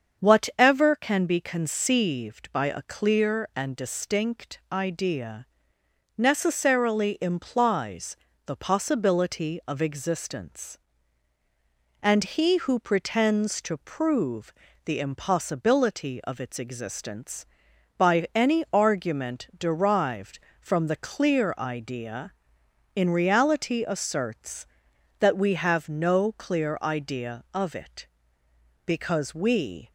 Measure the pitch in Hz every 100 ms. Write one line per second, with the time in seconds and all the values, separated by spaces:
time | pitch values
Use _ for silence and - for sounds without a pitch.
0 | _ _ 190 214 - - 254 269 302 294
1 | - 196 175 175 - 170 160 - - 254
2 | 196 131 110 - - - 143 - - -
3 | 208 214 214 220 220 - 135 127 127 -
4 | - 202 226 233 - - _ 190 190 170
5 | 190 147 113 110 - _ _ _ _ _
6 | _ - 247 294 339 - 277 254 240 214
7 | 208 - 175 175 - 240 240 180 110 92
8 | - - _ _ - 135 - 196 - 285
9 | 196 175 180 - 156 170 - 139 156 147
10 | 165 165 - 127 82 - - - _ _
11 | _ _ _ _ _ _ _ _ _ _
12 | 208 208 196 - 330 359 - 247 - 196
13 | - 226 220 214 214 - - 156 - -
14 | 320 285 143 113 - _ - _ - 143
15 | 143 135 - 180 - - 220 277 247 -
16 | 143 123 - 127 127 - 123 123 104 -
17 | 120 107 - - - _ _ _ _ -
18 | 185 170 165 226 254 330 - 202 214 202
19 | 175 143 123 123 - - 170 160 202 208
20 | 143 110 95 - _ _ - 175 156 156
21 | - - 294 277 196 - 127 120 113 123
22 | 113 117 170 _ _ _ _ _ _ -
23 | 180 175 175 208 294 302 - 233 - 190
24 | - 151 120 110 - - - _ _ _
25 | _ _ 202 190 202 170 175 165 156 151
26 | 170 185 208 - - 175 151 151 147 156
27 | 139 131 120 120 _ 185 190 113 - -
28 | - _ _ _ _ _ _ _ - 165
29 | - 165 143 156 208 240 123 87 113